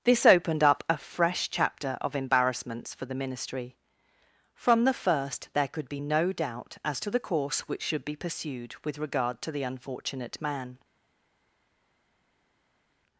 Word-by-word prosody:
This 245 -1 +5
opened 165 -4 +8
up 145 -1 +6
a 165 - +4
fresh 175 +2 0
chapter 135 -3 0
of - - -3
embarrassments 125 -3 +1
for - - -7
the 130 0 -6
Ministry. 130 -1 -5 0.8
From 235 -1 +5
the 265 -1 +4
first 140 -7 -1
there 145 -1 +2
could 155 -1 -7
be 145 +1 -6
no 155 +5 +1
doubt 140 -10 -5
as 150 -3 -1
to 205 - -3
the 245 - +2
course 155 - -1
which - - -5
should 155 - -1
be 150 - -4
pursued 145 -7 -6
with 150 -1 -4
regard 125 -5 -2
to 160 - -4
the 145 -3 -3
unfortunate 130 0 -6
man. 130 -4 -5
145 Hz, 150 wpm, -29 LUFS, 130-160 Hz, 0.8 s, opened